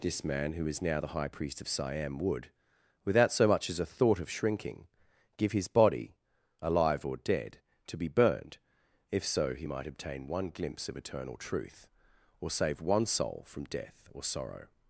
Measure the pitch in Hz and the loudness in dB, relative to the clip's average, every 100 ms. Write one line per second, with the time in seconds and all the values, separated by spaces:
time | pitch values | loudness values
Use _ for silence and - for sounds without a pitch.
0 | 87 - 78 69 73 80 78 73 87 76 | -2 -2 -2 -2 -2 -2 -4 -2 0 0
1 | 73 80 71 - 73 - - - 67 73 | -2 -4 -4 -4 -8 -6 -6 -4 -4 -4
2 | 73 69 92 64 - _ _ _ _ _ | -4 -2 -2 -2 -6 _ _ _ _ _
3 | - 104 120 - 107 95 - 85 82 - | 2 6 6 6 6 6 2 -4 -4 2
4 | 120 90 78 - 110 107 - 50 - _ | 4 4 -2 -2 -2 -2 -6 -10 -18 _
5 | _ _ _ - 107 104 90 117 107 64 | _ _ _ -2 2 2 4 6 6 6
6 | 53 _ _ _ _ _ 80 85 80 73 | -8 _ _ _ _ _ 2 4 4 2
7 | 69 64 - 85 57 - _ _ - 80 | -4 -6 -2 -2 -2 -14 _ _ -14 -6
8 | 82 117 117 57 - - _ _ _ _ | -2 4 4 4 -8 -20 _ _ _ _
9 | _ 98 - 90 69 65 80 67 71 67 | _ -4 0 0 0 -2 -6 -6 -8 -10
10 | - 69 67 87 95 78 80 - - - | -10 -8 -6 -4 -6 -6 -8 -6 -10 -10
11 | - 69 65 60 - 82 50 - - _ | -10 -10 -8 -10 -6 -6 -6 -16 -20 _
12 | _ _ _ _ 82 - 80 73 80 104 | _ _ _ _ -8 -2 -2 0 2 2
13 | 113 - 58 50 - - 69 71 - - | 2 0 -2 -4 -12 -12 -8 -8 -8 -16
14 | - 69 - - 60 50 50 _ | -18 -10 -8 -6 -8 -12 -18 _